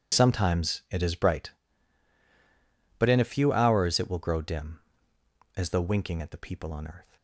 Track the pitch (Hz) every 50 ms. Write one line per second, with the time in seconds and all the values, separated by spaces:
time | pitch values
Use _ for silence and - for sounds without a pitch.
0 | _ _ - - 127 127 - - 101 90 85 85 82 - - - _ _ - 87
1 | 87 85 82 - - 92 82 - - - _ _ _ _ _ _ _ _ _ _
2 | _ _ _ _ _ _ _ _ _ _ _ _ _ _ _ _ _ _ _ _
3 | 117 117 123 123 117 - - 143 143 143 - 104 120 117 113 101 90 85 - -
4 | 92 - 92 87 - 85 82 82 80 - 85 78 76 78 82 - _ _ _ _
5 | _ _ _ _ _ _ _ _ _ _ _ - 90 - - 90 87 90 104 101
6 | 92 - 87 82 76 - - - - - 90 - - 80 80 76 76 80 82 90
7 | - _ _ _